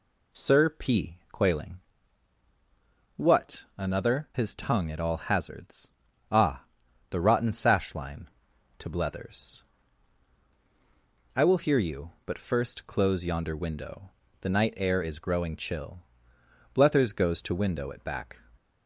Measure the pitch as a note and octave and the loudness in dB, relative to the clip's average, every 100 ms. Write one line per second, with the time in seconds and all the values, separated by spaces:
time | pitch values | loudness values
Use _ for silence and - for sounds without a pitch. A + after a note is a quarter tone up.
0 | _ _ _ - - C#3 D#3 _ - A2+ | _ _ _ -6 4 4 4 _ 0 0
1 | E2 E2+ _ - G2 D#2 D2+ F2+ _ _ | 0 -12 _ 0 2 2 -6 -14 _ _
2 | _ _ _ _ _ _ _ _ _ _ | _ _ _ _ _ _ _ _ _ _
3 | _ - D3+ C#3 - - - - F#2+ F#2+ | _ -2 4 4 2 -12 -12 -6 -2 2
4 | A2 C3 D3+ - G#2+ - - A#2 E2 D#2 | 2 0 -2 -4 -2 -2 0 0 0 -2
5 | E2 D#2+ - G2 - - - - - _ | -2 -2 0 0 0 -12 -16 -18 -18 _
6 | _ _ _ G#2+ F#2 C2+ _ _ _ _ | _ _ _ 4 4 0 _ _ _ _
7 | _ F2+ F#2 A#2 A2+ G2+ B2 G2 - D#2+ | _ 2 4 4 2 0 2 2 0 -10
8 | C#2 D#2 D#2+ _ _ _ _ _ - E2+ | -10 -12 -16 _ _ _ _ _ -6 -2
9 | D2+ - - - - - _ _ _ _ | -2 -4 -12 -12 -12 -12 _ _ _ _
10 | _ _ _ _ _ _ _ _ _ _ | _ _ _ _ _ _ _ _ _ _
11 | _ _ _ B2 D#3+ F#3 - C#3 F2 C#2 | _ _ _ 2 4 4 2 2 0 -4
12 | D#2+ _ - - - A#2+ B2 - - - | -12 _ -8 -8 -2 -2 -2 -6 -6 0
13 | G2 F#2+ F2 E2 D#2+ D#2 E2 D2+ - - | 2 2 0 -2 -2 -4 -4 -6 -10 -12
14 | F#2+ _ _ _ F#2+ G2 A2 - F#2+ F#2 | -18 _ _ _ 0 2 0 0 0 2
15 | D#2+ D2+ - F2 E2+ D#2 - E2 - F2+ | 0 -4 -2 0 0 -4 -6 -6 -8 -14
16 | _ _ _ _ _ _ _ - C#3+ C#3+ | _ _ _ _ _ _ _ 4 6 6
17 | B2 - F2+ E2+ - F2 G2+ D#2 C#2 - | 2 2 0 0 -4 -2 0 -2 -6 -8
18 | - C2+ - - _ _ _ _ | -8 -8 -10 -20 _ _ _ _